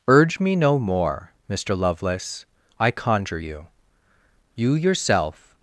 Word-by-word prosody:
Urge 150 +6 +7
me 190 0 +1
no 145 -4 +4
more, 90 -7 -2 0.2
Mister 100 - -3
Lovelace, 90 0 -3 0.3
I - - +4
conjure 100 -7 -2
you. 80 0 -11 0.9
You 120 +5 +1
yourself 155 - 0
100 Hz, 115 wpm, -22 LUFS, 90-145 Hz, 0.9 s, Urge